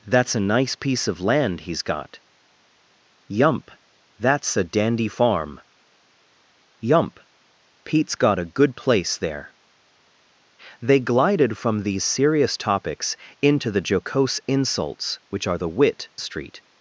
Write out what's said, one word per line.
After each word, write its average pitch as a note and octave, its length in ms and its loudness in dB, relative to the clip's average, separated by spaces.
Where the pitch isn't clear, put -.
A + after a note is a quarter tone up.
That's B2 300 2
a A#2 40 0
nice A2 360 0
piece C3 320 -4
of F2+ 140 -4
land G#2+ 400 0
he's E2+ 220 -8
got." D2+ 360 -8
"Yump, A#2 440 0
that's C3+ 400 0
a G2+ 60 2
dandy A2 440 0
farm." E2+ 540 0
"Yump, B2+ 400 0
Pete's - 320 -2
got G#2 240 2
a F2 60 -4
good C3 300 2
place G#2+ 420 0
there." D2+ 380 -8
They C3+ 180 4
glided B2+ 580 2
from A2 220 0
these G2 240 -2
serious C#3+ 540 0
topics - 580 -4
into C#3+ 300 2
the G2 100 2
jocose A2+ 680 -2
insults B2 720 -4
which - 180 -6
are F2+ 100 0
the E2+ 120 -4
wit G#2+ 480 0
Street. - 460 -12